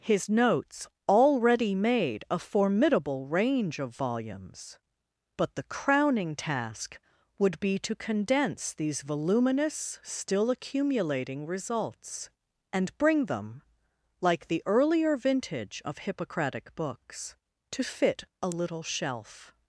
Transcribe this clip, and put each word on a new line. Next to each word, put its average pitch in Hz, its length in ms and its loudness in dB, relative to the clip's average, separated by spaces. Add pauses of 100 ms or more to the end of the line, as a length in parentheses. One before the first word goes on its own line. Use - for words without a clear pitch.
His 202 240 2
notes 214 600 2 (200)
already 240 680 6
made 196 560 0
a 175 80 0
formidable 196 880 2
range 202 500 0
of 127 180 -6
volumes, 110 840 -6 (580)
but - 160 -2
the - 80 -6
crowning 269 720 2
task 120 640 -6 (380)
would 190 220 0
be 196 180 0
to 220 180 -4
condense 220 800 -2
these 151 300 -4
voluminous 233 1000 0
still - 480 -2
accumulating 156 960 -2
results 190 880 -6 (420)
and 190 240 -2
bring 302 300 4
them, 113 340 -6 (640)
like 175 260 2
the 170 160 0
earlier 302 540 2
vintage 220 680 -2
of 147 140 -6
Hippocratic 160 760 -6
books, - 640 -8 (340)
to - 140 -4
fit - 400 0 (180)
a 185 60 -2
little 170 340 -4
shelf. - 720 -8 (140)